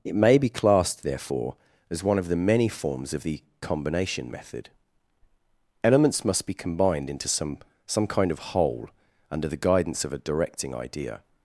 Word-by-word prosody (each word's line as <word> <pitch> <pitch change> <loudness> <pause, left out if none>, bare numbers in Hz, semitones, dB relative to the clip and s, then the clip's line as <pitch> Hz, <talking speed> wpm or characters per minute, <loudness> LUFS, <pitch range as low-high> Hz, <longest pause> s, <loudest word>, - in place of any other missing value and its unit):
It - - -6
may 110 +5 +8
be 135 -3 +1
classed, 105 -7 +3
therefore, 70 -1 -4 0.3
as 85 +3 -5
one 100 0 +3
of 95 -2 -2
the 85 - 0
many 110 +7 +4
forms 70 -10 -5
of - - -5
the" 75 -2 -5 0.2
combination 75 -4 -3
method." - - -12 1.2
Elements 135 +4 +6
must - - +1
be - - -5
combined 85 -5 0
into 70 -2 -5
some 75 -3 -1 0.3
some 105 -1 0
kind 95 -3 +1
of 80 - -6
whole - - 0 0.4
under 80 +2 -3
the 80 +2 -6
guidance 90 -4 +2
of 75 - -7
a 70 - -5
directing 65 +1 -3
idea. - - -8
85 Hz, 170 wpm, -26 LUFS, 75-105 Hz, 1.2 s, may